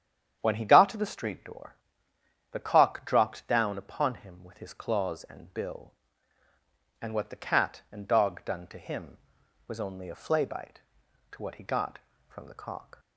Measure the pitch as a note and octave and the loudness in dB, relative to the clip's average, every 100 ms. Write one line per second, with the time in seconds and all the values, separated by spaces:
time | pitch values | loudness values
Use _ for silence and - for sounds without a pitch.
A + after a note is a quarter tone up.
0 | _ _ _ _ A2+ G#2+ G#2 C#3+ G3 G#2 | _ _ _ _ -2 0 8 10 10 2
1 | G#2 - A2 F#2 - - G1+ _ _ _ | -8 -4 -6 -6 -12 -14 -16 _ _ _
2 | _ _ _ _ _ A2 - E3 C3+ - | _ _ _ _ _ -10 4 6 6 2
3 | - B2 A2 - - A#2+ G#2+ G2 - - | 2 4 4 -2 0 2 2 -2 -10 -2
4 | C#3+ G#2+ G2 F2 F2+ - F#2 - - G#2+ | -2 -2 -14 -16 -18 -16 -16 -12 -2 0
5 | F#2+ E2 - D#2+ F2+ A2+ F#2+ - - _ | 0 -6 -12 -16 -10 -8 -6 -8 -14 _
6 | _ _ _ _ _ _ _ _ _ _ | _ _ _ _ _ _ _ _ _ _
7 | A2+ A2 G2+ - - D3 G2+ - _ G#2+ | -4 -4 -4 -12 0 0 0 -6 _ -14
8 | G2+ A2+ G2+ F2 - F2 F2+ F2+ - C3+ | 2 2 2 -2 -6 -6 -8 -14 -10 -10
9 | D#2 - _ _ _ _ - A2 G2 F#2+ | -10 -18 _ _ _ _ -12 -8 -6 -6
10 | F#2 D#2+ - D#3 C#3+ - - - _ _ | -10 -12 -2 0 0 -6 -12 -20 _ _
11 | _ _ _ - G2+ - G2 B2+ E2+ - | _ _ _ -10 -10 -10 -4 -4 -4 -10
12 | _ _ _ - - - - G2 - - | _ _ _ -18 -16 -14 -12 -12 -14 -20
13 | _ | _